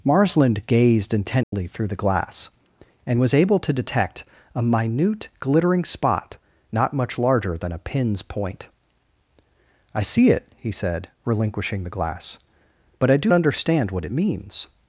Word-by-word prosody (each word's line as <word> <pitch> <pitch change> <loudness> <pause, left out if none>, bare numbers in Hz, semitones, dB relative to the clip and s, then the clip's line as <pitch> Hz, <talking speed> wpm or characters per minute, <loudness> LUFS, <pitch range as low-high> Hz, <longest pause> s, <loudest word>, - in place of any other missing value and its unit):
Marsland 145 - +4
gazed 115 -3 +4
intently 105 -3 -1
through 110 +4 -5
the 105 - -6
glass, 95 -2 -1 0.6
and 120 -1 +1
was 130 +1 +4
able 185 +7 +5
to 150 -2 -1
detect 125 -2 -2 0.3
a 120 - -2
minute 120 - 0
glittering 170 +6 +2
spot - - -1 0.3
not 130 +6 0
much 125 -3 -3
larger 120 -9 +1
than 85 +1 -6
a 85 - -8
pin's 110 -2 -2
point. 100 -1 -8 1.3
"I 105 - -2
see 235 - +6
it," - - +1
he 115 -4 -6
said, 90 -2 -2 0.2
relinquishing 105 -4 -2
the 90 - -9
glass. - - -4 0.6
"But 130 - +2
I 135 - +7
do 175 +6 +3
understand 160 - +2
what 90 -3 -5
it 75 - -8
means." 150 - -3
120 Hz, 150 wpm, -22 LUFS, 100-145 Hz, 1.3 s, I